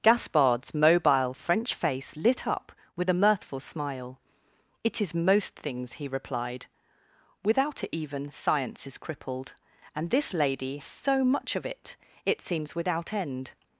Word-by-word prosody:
Gaspard's 145 - +4
mobile 150 -4 +5
French 175 - 0
face 135 +2 -2
lit 235 +11 +2
up - - -2 0.2
with 180 +1 0
a - - +5
mirthful 190 -7 +2
smile. 130 -4 -4 0.6
"It 230 -1 +1
is 180 -5 -1
most 190 +4 +3
things!" 125 -4 -6
he 145 -2 -6
replied 125 -2 -5 0.8
"Without 270 +7 +2
it - - -3
even 145 -3 -5
science 140 -1 0
is 135 - -4
crippled. 130 -4 -7 0.4
And 160 +3 -4
this 280 -2 +3
lady 135 -4 0
so 270 - +3
much 260 +3 +2
of - - -3
it! - - -7 0.3
it 440 - +2
seems 155 -3 -1
without 170 0 -2
end! 140 -11 -4
155 Hz, 145 wpm, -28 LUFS, 135-195 Hz, 0.8 s, mobile